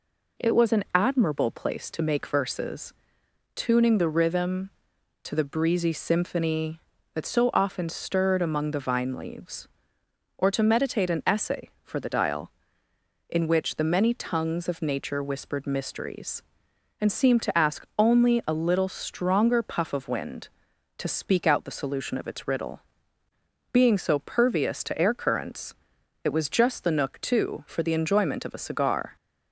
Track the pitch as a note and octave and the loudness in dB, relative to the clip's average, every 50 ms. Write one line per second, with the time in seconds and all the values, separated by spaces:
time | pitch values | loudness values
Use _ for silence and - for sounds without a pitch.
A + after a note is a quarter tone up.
0 | _ _ _ _ _ _ _ _ - A3+ B3+ A#3+ A#3+ G#3 A#3 G#3+ - _ - F3+ | _ _ _ _ _ _ _ _ -2 2 4 4 4 4 2 0 0 _ 2 2
1 | G3 B3 C#4 C4 G3+ D#3+ D3 - C3 A#2 - - - - - - - - - - | 4 4 2 2 2 2 2 0 0 0 -2 -4 -6 -6 -6 -6 -10 -8 -4 -2
2 | D#3+ D#3 D3+ C#3+ - - - C#3+ C3 - - - - - - D3 - - _ _ | 0 0 0 -2 -2 -2 -2 -2 -2 -2 -4 -6 -6 -6 -6 -10 -12 -16 _ _
3 | _ _ _ _ _ _ _ _ _ _ _ - - - A#3 A#3 A#3 A#3 A3+ G3+ | _ _ _ _ _ _ _ _ _ _ _ -6 0 2 4 6 6 6 4 4
4 | F3 D#3+ D3+ E3 E3 E3 E3 F3+ F3+ F3+ F#3 F#3 F#3+ G3 _ _ _ _ _ _ | 4 2 4 2 2 4 2 0 0 0 -2 -4 -6 -8 _ _ _ _ _ _
5 | _ _ _ _ _ - D#3+ D3+ D3 C#3 - D#3+ D#3+ E3 F3 F3 E3+ E3 D#3+ - | _ _ _ _ _ -4 -2 -2 -2 -2 -2 0 2 2 2 2 0 -2 -2 -4
6 | - - E3 F3 F3 - - E3+ E3 D#3+ D#3+ D#3+ D#3+ D#3 D#3+ - _ _ _ _ | 0 0 2 2 2 0 -2 -2 0 0 0 -2 -2 -4 -6 -10 _ _ _ _
7 | _ _ _ D#3+ - - - A#3+ A#3+ A#3+ - G3 G3 F#3+ - - E3+ E3 - - | _ _ _ -8 -8 -2 0 2 2 4 2 2 2 2 -2 -4 -6 -6 -6 -8
8 | - - - F#3+ F#3+ F#3+ F#3+ F3+ F3+ D#3+ D#3 D3 D3+ D3+ D3 C#3+ C3+ C3 B2 B2 | -8 -2 0 0 2 2 0 0 0 0 0 -2 -2 -2 -4 -2 -2 0 -2 0
9 | B2+ C3 B2+ - E2 - - - F3+ - - - - _ _ _ _ _ _ _ | -2 -2 -4 -6 -8 -10 -10 -12 -14 -14 -14 -16 -16 _ _ _ _ _ _ _
10 | _ _ _ _ _ _ _ - F#3+ G3 F#3+ - G#3+ A3 A3 A#3+ C4+ B3+ - A3 | _ _ _ _ _ _ _ -2 -2 0 2 2 2 4 4 2 2 0 0 -2
11 | F#3 F3 E3+ D#3+ - - G3+ G#3+ - - - - - - _ _ _ - - D3 | 0 0 -2 0 2 2 2 2 0 -4 -4 -6 -6 -16 _ _ _ -8 -6 -6
12 | - - - A#2+ F#2 D2+ D2 D2 D#2+ - _ _ _ _ _ _ _ _ _ _ | -4 -2 0 0 0 0 0 -4 -6 -10 _ _ _ _ _ _ _ _ _ _
13 | _ _ _ _ _ _ - E3+ E3 D#3 E3 E3 - - - - D#3 D#3 E3+ F#3 | _ _ _ _ _ _ -2 0 2 2 2 2 0 -2 -4 -2 0 2 2 2
14 | G#3+ A#3 A#3+ _ - - - D#3+ D#3+ E3 E3 E3+ E3+ - E3+ - D#3+ D3 C#3 C#3 | 2 2 0 _ -4 -4 -2 -2 0 0 -2 -2 -2 -4 -4 -2 -2 -2 -2 -4
15 | - - C#3+ C#3+ C#3 C#3 C#3+ C3+ - _ - C#3+ - C#3+ C#3 C#3 C3+ - - - | -4 -4 -4 -4 -2 -4 -6 -6 -4 _ -6 -4 -2 -2 -2 -2 -4 -6 -8 -8
16 | - - - - - - - - _ _ _ _ _ _ _ _ _ _ _ _ | -8 -8 -8 -10 -10 -10 -10 -10 _ _ _ _ _ _ _ _ _ _ _ _
17 | G#3+ G#3 - - - B3+ B3 A3+ - - - E3+ D#3+ D3+ - - - _ _ - | -2 -2 0 4 4 4 4 4 2 0 2 2 2 2 0 -4 -18 _ _ 2
18 | G#3+ A3+ A#3+ A#3+ A#3+ A#3+ A#3+ A#3 - - D#3+ D#3 E3 E3+ F3+ F#3+ F#3+ F#3+ - - | 4 6 6 6 6 4 4 2 0 0 -2 0 2 2 2 2 0 -2 -4 -10
19 | - - - - F3+ F3+ F#3 G3+ A3 A#3 A#3+ A#3 - - - - E3 - - C#3 | -12 -12 -8 -2 0 2 4 4 4 4 2 2 0 -2 -2 -2 -2 -2 -2 -6
20 | - - B2 G2+ D2+ D#2 C2 - - - _ _ _ _ _ _ _ _ _ - | -2 -2 -4 -4 -2 -6 -8 -10 -12 -16 _ _ _ _ _ _ _ _ _ -8
21 | - - - - - - G3 F3 - E3 D3 - - C#3 - - - C3+ C#3 C3+ | -8 -6 -6 -6 0 0 0 2 4 2 2 2 0 -8 -8 -6 -6 -4 -4 -4
22 | - - C3 B2+ - - A2+ - - - C3+ - D2 B1 - - _ _ _ _ | -4 -4 -6 -6 -6 -8 -10 -6 -4 -4 -4 -2 -4 -8 -8 -12 _ _ _ _
23 | _ _ _ _ _ _ _ _ _ _ _ _ _ _ - B3 B3+ A#3+ G#3+ F#3 | _ _ _ _ _ _ _ _ _ _ _ _ _ _ 2 4 4 6 4 2
24 | - - D3+ C#3 _ - - - A#3+ B3+ G#3+ D#3+ C3+ F#2+ - - - - - - | 2 0 0 0 _ -2 2 2 2 2 2 0 0 -2 -4 -6 -6 -6 -2 0
25 | E3 G#3 A#3+ - - C3 A2+ E2 C#2 E2 - - - - - _ _ _ _ _ | 0 0 0 0 -2 -2 -2 0 -4 -6 -10 -12 -14 -14 -18 _ _ _ _ _
26 | _ _ _ _ _ D3+ C#3 D#3+ D3+ - - - A#3 C4 - - - F3 D#3+ D3+ | _ _ _ _ _ -2 -2 -2 -4 0 2 2 2 2 2 -2 -2 0 2 2
27 | C#3 C3 - - - - B3 A3+ C#3+ - D2+ - D3+ - - - E3 E3 D#3+ D#3+ | 0 -2 -4 -10 -4 0 0 0 0 -2 -4 -8 -10 -6 -6 -4 -2 0 0 0
28 | D#3+ - G3 G#3 G3+ D3 G#2+ - - - - - - - C3+ - C#3 C3 F#2+ C2 | 0 2 2 2 2 0 -2 -4 -6 -8 -10 -10 -10 -8 -2 -2 0 0 0 -2
29 | - - - _ _ _ _ _ _ _ | -4 -8 -14 _ _ _ _ _ _ _